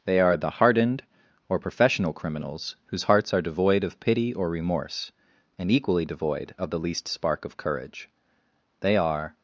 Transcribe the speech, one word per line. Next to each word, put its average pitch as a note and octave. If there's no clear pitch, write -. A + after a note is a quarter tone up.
They F#2
are F2+
the D#2+
"hardened" A#2
or F#2
professional F#2
criminals D2+
whose F#2
hearts G#2
are F#2
devoid F#2
of -
pity A#2
or F2+
remorse, E2+
and F2+
equally G#2
devoid D#2
of F2+
the E2
least E2+
spark -
of -
courage. -
They G2+
are D#2